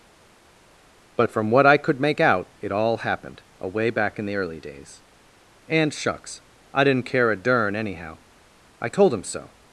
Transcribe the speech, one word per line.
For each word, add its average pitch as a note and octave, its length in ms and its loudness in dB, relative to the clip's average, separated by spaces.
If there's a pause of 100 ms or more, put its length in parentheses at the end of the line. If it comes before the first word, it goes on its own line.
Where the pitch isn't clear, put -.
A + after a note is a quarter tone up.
(1160)
But A#2 140 2
from G#2+ 220 -2
what C3+ 160 6
I D3 100 8
could C#3+ 240 -2
make D3 200 -2
out A2 280 2 (120)
it G2 120 -6
all A2 260 0
happened F2 440 -8 (180)
away A2 300 -2
back G#2+ 280 -2
in G#2 80 -6
the G2+ 100 -6
early E2 240 -6
days. - 420 -18 (640)
And D#3+ 260 0
shucks! - 500 -8 (300)
I C#3+ 120 2
didn't C3 220 2
care A#2+ 240 2
a G2+ 60 0
dern, G#2+ 380 0
anyhow. E2+ 440 -8 (640)
I A#2+ 80 -6
told F#3 240 4
him F#2 120 -6
so. - 260 -12 (220)